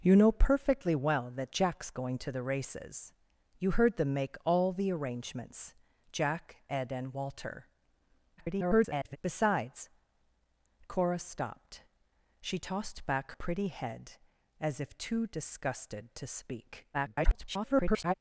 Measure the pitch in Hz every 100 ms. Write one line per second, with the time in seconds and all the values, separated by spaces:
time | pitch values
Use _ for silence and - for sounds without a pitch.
0 | 180 196 214 - - 277 - 262 180 151
1 | 143 147 123 127 131 - 185 156 - -
2 | 127 127 - 127 123 135 131 - - -
3 | - _ _ _ _ - 185 208 233 -
4 | 143 139 135 - - 180 185 185 196 170
5 | 139 120 - 123 - - - - _ _
6 | _ - 147 165 - - - 135 127 127
7 | 131 131 139 - - - - _ _ _
8 | _ _ _ - - 190 180 220 226 147
9 | - - 180 - 214 170 120 - - _
10 | _ _ _ _ _ _ _ _ - 185
11 | 175 175 - - 120 - _ - _ _
12 | _ _ _ _ - 185 - 196 - -
13 | - 135 - - - 170 202 - 123 120
14 | 123 - _ _ _ _ 156 143 139 -
15 | - 226 226 156 - - 139 123 - 107
16 | 117 - 139 - - 120 - - _ 143
17 | 139 123 165 - - 196 220 269 180 220
18 | 170 190